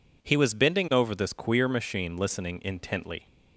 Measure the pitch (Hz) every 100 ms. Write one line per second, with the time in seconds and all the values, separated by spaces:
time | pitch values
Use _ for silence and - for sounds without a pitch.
0 | _ _ - 147 135 107 143 185 175 127
1 | 117 101 95 - - 117 131 123 - 101
2 | 87 87 98 - 87 87 98 92 - 95
3 | 85 85 - _ _